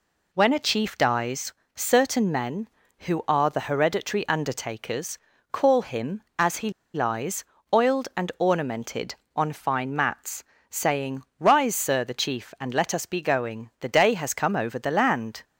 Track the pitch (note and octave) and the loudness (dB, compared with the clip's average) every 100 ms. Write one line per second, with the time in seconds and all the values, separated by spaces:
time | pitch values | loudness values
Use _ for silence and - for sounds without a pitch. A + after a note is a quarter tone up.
0 | _ _ _ - G#3+ D4 - G#3+ G#3+ - | _ _ _ 2 4 4 0 0 -2 2
1 | B2+ A#2+ A#2+ C3+ - _ _ - - A#3+ | 2 2 -2 -6 -10 _ _ -8 4 4
2 | C4 B3+ G3 C#3+ A#2+ E3 A3 _ _ _ | 6 2 0 0 -2 -6 -10 _ _ _
3 | - E3 - D3 D3 C#3+ - C#3+ D#3 F#3+ | -4 -2 2 4 4 0 -2 2 2 0
4 | - G#3 - D#3 C#3 - A#2+ A2+ - A#2+ | -4 -4 -2 -2 -2 -6 -8 -10 -6 -6
5 | E3+ - _ _ _ - C4+ C4 - A#2+ | -8 -14 _ _ _ 2 4 4 0 -4
6 | B2 G#3 _ - F3 - A3 - _ D3+ | -4 -6 _ 0 0 0 -6 -8 _ -2
7 | A#2+ A2+ D3 - - _ _ A3 B3 C4+ | -2 -2 -6 -8 -12 _ _ 4 4 2
8 | B3+ - F3+ - F3+ F3 C#3 A2+ A#2 - | -2 -6 -6 0 2 2 0 -6 -6 -8
9 | A#2 - _ - D#3 D3+ - C3 C3 D3 | -8 -12 _ -4 -4 -2 -2 -2 -2 -2
10 | C3+ - - - - _ _ - D#3+ C#3+ | -2 -2 -12 -14 -16 _ _ -2 0 0
11 | C3+ C3+ - _ E3+ D4 C4 - - C3+ | -4 -8 -12 _ 4 4 2 -2 0 0
12 | A#2+ B2 - B2+ - - B2+ B2+ E3+ F3 | 0 -4 -4 -4 -8 -10 -2 -2 0 -4
13 | - F3+ D#3 C3+ A#2+ A2+ A2+ _ C3 D#3 | -4 -4 0 0 0 -8 -14 _ 2 4
14 | G3+ G3+ C#3+ - D3+ G3 A#2 B2+ C#3 E3 | 4 2 -4 -2 0 0 -2 -4 -2 2
15 | B3+ C#3+ A2+ - - | 2 0 -4 -12 -20